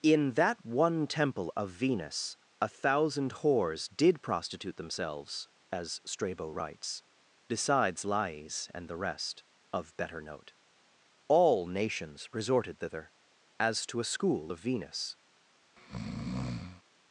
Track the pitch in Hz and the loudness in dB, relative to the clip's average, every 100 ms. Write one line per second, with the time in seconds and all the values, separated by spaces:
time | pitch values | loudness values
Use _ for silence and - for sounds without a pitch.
0 | 156 156 143 120 185 240 113 120 165 165 | 8 6 6 4 4 2 -2 2 4 2
1 | 147 156 143 113 85 - 101 90 131 110 | 0 2 2 2 -4 -2 -6 0 0 2
2 | 73 - - - _ _ 107 - 139 139 | -2 -6 -8 -10 _ _ -2 0 2 4
3 | 156 143 135 - 151 127 87 80 - - | 2 0 -4 2 4 4 4 -2 -8 4
4 | 160 165 - 90 - 92 95 - 82 - | 6 6 0 -2 -2 -8 -8 -8 -8 -4
5 | 82 73 73 - - _ _ 92 85 - | -4 -4 -8 -12 -12 _ _ -6 -6 -10
6 | - - 98 90 78 78 80 - - - | -10 -4 -4 -4 -6 -6 -6 -8 -10 -10
7 | _ _ _ _ _ 113 - 139 101 85 | _ _ _ _ _ -2 2 4 4 0
8 | 101 101 95 76 78 - - - 82 85 | 0 0 0 -6 -10 -10 -8 -10 -8 -4
9 | 95 73 - - _ _ _ 90 82 - | -4 -4 -8 -10 _ _ _ -6 -6 -6
10 | 85 82 76 76 - _ _ _ _ _ | -6 -6 -12 -14 -16 _ _ _ _ _
11 | _ _ - 156 175 110 87 92 107 - | _ _ 4 6 8 4 2 -2 -2 -2
12 | 80 71 - 113 104 127 98 78 85 80 | -8 -12 -8 -6 2 2 2 -6 -6 -6
13 | 80 _ _ _ _ _ 113 110 - 120 | -12 _ _ _ _ _ 0 0 -4 -4
14 | 117 - 196 110 78 87 120 123 71 - | -4 0 2 0 -2 -6 -2 -4 -4 -8
15 | - - _ _ _ _ _ - - 60 | -8 -10 _ _ _ _ _ -20 -14 -10
16 | - 57 60 64 64 60 90 90 _ _ | -8 -6 -4 -4 -4 -6 -8 -16 _ _
17 | _ | _